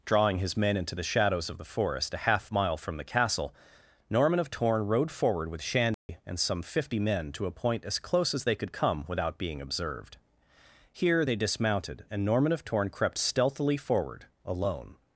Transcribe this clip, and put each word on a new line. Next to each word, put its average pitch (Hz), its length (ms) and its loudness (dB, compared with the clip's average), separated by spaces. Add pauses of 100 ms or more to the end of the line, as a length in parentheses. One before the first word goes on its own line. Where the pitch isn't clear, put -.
Drawing 104 340 4
his 92 180 -2
men 104 200 2
into 87 180 -4
the 90 80 -4
shadows 95 460 2
of 85 80 -10
the 87 80 -12
forest 80 480 -2
a - 100 -8
half 107 280 2
mile 95 260 2
from 80 200 -6
the 73 60 -8
castle, 107 500 -2 (560)
Norman 151 300 4
of 160 100 -2
Torn 110 380 0
rode 123 240 2
forward 87 380 0
with 80 120 -8
Shandy 117 640 -2
and 92 140 -6
some 90 220 -2
fifty 123 380 -4
men 98 340 0
to 104 120 -6
a 87 60 -4
point 117 340 -2
as - 140 -4
close - 340 0
as 139 120 -4
they 110 120 2
could - 180 -6
come 82 340 0
without 85 320 -2
being 78 220 -4
observed. 69 560 -8 (720)
Here 170 340 2
they 127 140 2
dismounted 101 720 0
and 101 160 -2
Norman 131 280 4
of 156 120 -4
Torn 101 240 0
crept - 300 -2
stealthily 143 580 0
forward 80 500 -2 (180)
alone. 87 520 -4 (180)